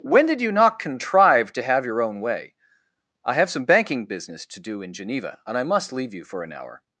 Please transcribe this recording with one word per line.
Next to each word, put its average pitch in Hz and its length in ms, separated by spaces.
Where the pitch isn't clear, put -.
"When 262 220
did 302 160
you 226 100
not 214 280
contrive 139 720
to 127 80
have 131 240
your 117 160
own 107 200
way? 107 340
I 123 120
have 175 160
some 135 140
banking 160 420
business 87 400
to - 120
do 101 220
in 92 120
Geneva, 101 520
and 110 120
I 123 60
must 175 300
leave 131 200
you 87 100
for 90 200
an 82 80
hour." 64 300